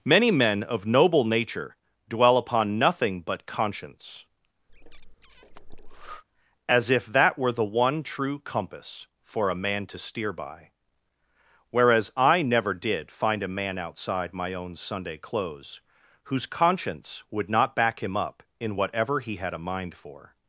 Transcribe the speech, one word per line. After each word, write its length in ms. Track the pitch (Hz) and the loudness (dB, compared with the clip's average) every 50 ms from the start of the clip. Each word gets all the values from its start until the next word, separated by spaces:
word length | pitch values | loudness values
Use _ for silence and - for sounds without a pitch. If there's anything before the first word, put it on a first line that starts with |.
| _ | _
Many 260 | 127 151 202 240 240 | 6 6 6 6 6
men 320 | 196 139 123 110 104 101 110 | 4 4 4 4 2 0 -2
of 240 | - 123 104 92 | -4 -6 -4 -2
noble 380 | 110 117 131 160 185 165 151 117 | 4 6 6 6 6 6 4 4
nature 500 | 110 110 117 117 - - 92 76 62 - _ _ _ _ _ _ _ | 4 2 0 0 -2 -6 -10 -10 -10 -14 _ _ _ _ _ _ _
dwell 280 | 117 113 123 123 127 | 2 6 6 6 6
upon 420 | 127 120 - 120 113 107 101 104 110 | 4 2 2 0 2 2 2 0 2
nothing 420 | 131 165 180 - - 104 92 90 | 2 2 2 0 -2 -4 -2 -6
but 240 | 82 - 95 87 _ | -6 -6 -8 -8 _
conscience; 800 | - - - 113 104 98 - - 71 - _ - - - - - _ _ _ _ _ _ _ _ _ - - - - 1077 - - - - _ _ 1047 1077 - - - - - - - - - - - - - - - - - _ _ _ _ _ _ _ _ _ - | -10 -4 -4 -2 -4 -4 -8 -14 -16 -18 _ -20 -18 -18 -20 -20 _ _ _ _ _ _ _ _ _ -20 -20 -18 -16 -16 -16 -16 -18 -20 _ _ _ -20 -20 -20 -20 -20 -16 -14 -12 -14 -12 -12 -14 -14 -14 -14 -16 -16 -16 _ _ _ _ _ _ _ _ _ 4
as 220 | 123 123 113 110 | 4 4 6 4
if 160 | 131 120 - | 2 2 2
that 300 | 113 107 135 147 175 - | 2 4 4 4 4 2
were 140 | - 127 123 | 0 -2 0
the 140 | 117 120 110 | 0 0 -2
one 400 | 101 104 117 123 131 143 160 143 | 0 2 2 2 2 2 -2 -6
true 340 | - - - 135 135 143 143 | -8 -6 -4 -4 -4 -4 -8
compass 720 | _ - - 117 95 87 - 71 - - - - - _ _ _ _ | _ -4 -4 -4 -4 -4 -10 -16 -14 -16 -16 -16 -18 _ _ _ _
for 240 | _ - 113 104 95 | _ -2 0 0 0
a 60 | 90 | 0
man 320 | 90 98 101 101 101 101 | -2 -2 -2 -2 -4 -6
to 120 | - - 87 | -8 -12 -14
steer 340 | - - - 120 107 107 | -14 -10 -8 -6 -6 -6
by 380 | 90 80 73 69 78 82 80 _ _ _ _ _ _ _ _ _ _ _ _ _ _ _ _ _ _ _ _ _ | -6 -6 -10 -12 -12 -16 -20 _ _ _ _ _ _ _ _ _ _ _ _ _ _ _ _ _ _ _ _ _
whereas 420 | - 120 123 123 117 113 107 - _ | 2 4 6 6 6 6 2 0 _
I 260 | 131 127 143 165 180 | 2 4 4 4 4
never 300 | 156 123 120 117 95 101 | 2 2 2 2 2 0
did 380 | 95 87 - 110 101 82 - - | -4 -2 -2 -2 -2 -2 -4 -10
find 320 | - - 113 110 107 104 | -6 -2 0 0 0 0
a 60 | 98 92 | -2 -4
man 280 | 92 101 98 98 92 | -4 -4 -4 -4 -4
outside 560 | 95 87 85 78 - - - 98 92 87 85 | -6 -8 -8 -10 -8 -6 -4 -4 -4 -4 -6
my 220 | 90 92 90 90 92 | -6 -6 -6 -6 -6
own 220 | 90 90 90 87 | -6 -8 -10 -10
Sunday 420 | - - - 110 95 90 85 80 76 | -12 -10 -8 -8 -6 -6 -8 -10 -12
clothes, 640 | - - - 107 95 85 76 71 71 - - - _ _ _ _ _ _ _ _ | -12 -6 -4 -4 -4 -4 -8 -12 -16 -18 -18 -20 _ _ _ _ _ _ _ _
whose 240 | _ - 135 127 - | _ -6 -4 -4 -4
conscience 760 | - - - 170 170 185 180 - 107 85 65 - - - - - _ | -6 0 4 4 4 4 2 -4 -6 -8 -8 -12 -14 -16 -16 -14 _
would 220 | - 104 98 92 | -6 -4 -2 2
not 240 | 110 110 127 127 _ | 2 2 2 2 _
back 280 | 123 117 113 117 - | 2 2 2 0 -2
him 140 | 117 95 92 | -8 -4 -2
up 260 | 104 90 71 _ _ _ _ _ _ | -2 -4 -4 _ _ _ _ _ _
in 180 | 120 107 101 | -6 -6 -2
whatever 440 | 95 98 95 - 113 113 120 143 139 | -2 -2 -2 0 -2 -2 0 -2 -4
he 160 | 113 113 104 | -4 -6 -8
had 180 | 87 95 90 85 | -6 -6 -6 -6
a 40 | 82 | -6
mind 360 | 82 90 92 95 92 87 82 | -6 -6 -6 -6 -6 -8 -12
for. 400 | - _ 76 71 71 71 - _ _ _ | -14 _ -18 -18 -18 -20 -20 _ _ _